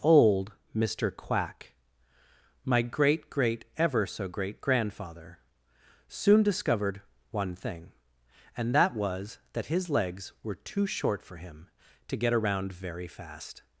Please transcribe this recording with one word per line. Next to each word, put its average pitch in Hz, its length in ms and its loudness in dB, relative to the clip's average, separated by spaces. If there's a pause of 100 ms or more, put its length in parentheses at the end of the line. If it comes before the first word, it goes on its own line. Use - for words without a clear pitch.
"Old 107 500 6 (200)
Mister 110 380 0
Quack, - 640 -6 (880)
my 127 160 2
great 143 480 0
great 117 360 0 (120)
ever 127 300 2
so - 200 -6
great 98 320 -6
grandfather, 90 800 -2 (720)
soon 208 340 6
discovered 104 640 0 (260)
one 95 260 -2
thing, 85 360 -10 (680)
and 120 160 -2
that 160 220 4
was 101 420 -4 (160)
that 113 140 -4
his 175 240 -2
legs 92 500 -2
were 104 140 -4
too - 320 -4
short 107 340 -2
for - 160 -16
him 82 320 -14 (380)
to - 100 -6
get 117 160 0
around 101 400 0
very 87 340 -8
fast. 80 540 -14 (200)